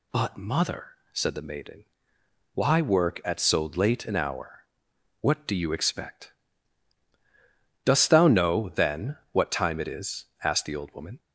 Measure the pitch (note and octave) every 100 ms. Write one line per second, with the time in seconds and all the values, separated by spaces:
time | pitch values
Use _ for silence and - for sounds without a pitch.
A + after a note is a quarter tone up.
0 | _ A#2+ A2+ - G2 C#3+ F3 - - _
1 | _ - E2 D2 D2+ D2 - E2 _ _
2 | _ _ _ _ _ - G#2+ D#3+ C#3+ F#2+
3 | F2 - - E2+ - E2+ D#2 D#2 G#2 A#2+
4 | - F#2+ D2 C2 - - _ _ _ _
5 | _ _ A#2+ D3 - F#2+ E2 D#2+ - -
6 | - _ - _ _ _ _ _ _ _
7 | _ _ _ _ _ _ _ _ - C3+
8 | - D#3+ E3+ G2+ F2 F#2 G2+ F2+ D#2+ D2+
9 | A#2 D3 _ F#2+ F2 - F2+ D#2+ D2 C#2
10 | G2 - - _ E2 D2+ - D2 C#2+ -
11 | D#2 A#2+ _